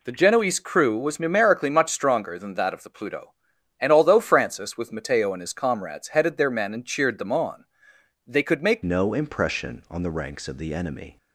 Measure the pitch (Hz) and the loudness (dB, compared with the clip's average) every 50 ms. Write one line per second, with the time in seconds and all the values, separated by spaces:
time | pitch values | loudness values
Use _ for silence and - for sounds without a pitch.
0 | _ 123 123 - 175 196 226 233 214 185 180 - _ - - 185 147 120 107 113 | _ -12 0 4 4 4 4 4 2 0 -4 -4 _ 0 2 4 4 4 2 0
1 | 135 151 151 - 165 165 175 202 - 120 - - - 139 143 160 160 - - - | -2 -4 -4 -4 -4 0 2 2 4 4 4 2 2 2 2 2 2 2 -2 0
2 | - 139 123 113 101 87 87 90 98 101 92 92 95 92 82 - - - _ - | 2 2 2 2 0 -6 -12 -10 -10 -8 -4 -2 -2 -2 -4 -6 -14 -20 _ -12
3 | 107 95 - 71 - _ _ _ _ _ _ _ _ _ _ _ 131 139 151 156 | -10 -8 -8 -10 -12 _ _ _ _ _ _ _ _ _ _ _ 4 6 6 8
4 | 160 160 202 233 208 - 175 143 117 95 - - 101 104 - - 117 - 113 110 | 8 8 6 6 6 6 4 4 4 2 -4 -10 -12 -10 -8 -8 -8 -8 -8 -12
5 | - - 131 113 107 98 92 90 87 - - - - 127 120 104 92 78 76 73 | -4 0 2 2 2 0 -2 -6 -8 -12 -8 -2 -2 0 0 -2 -4 -10 -10 -12
6 | - - - 156 156 165 147 147 147 139 123 113 101 98 107 117 123 - - - | -12 0 0 2 2 2 0 0 0 0 0 -2 -4 -4 -6 -10 -8 -8 -4 0
7 | 143 127 110 - - 95 123 160 170 98 - - _ _ _ _ _ - _ _ | 0 0 0 -4 -6 -2 -2 -2 -2 -4 -8 -12 _ _ _ _ _ -20 _ _
8 | _ _ _ _ _ - 120 143 143 - 165 135 156 208 226 - - 87 87 90 | _ _ _ _ _ -2 -2 -2 2 2 -2 0 2 0 0 0 0 0 2 2
9 | 95 107 107 139 156 147 - - 92 78 - - - 64 60 71 - _ - 85 | 2 0 0 -2 -4 -4 -2 -2 -2 0 -2 -6 -8 -8 -12 -14 -16 _ -8 -6
10 | 87 87 80 80 71 71 71 - - - 65 69 78 78 73 82 90 80 67 - | -6 -4 -4 -6 -6 -8 -10 -12 -12 -12 -10 -8 -8 -8 -6 -6 -6 -6 -8 -10
11 | - - - _ _ _ | -14 -18 -20 _ _ _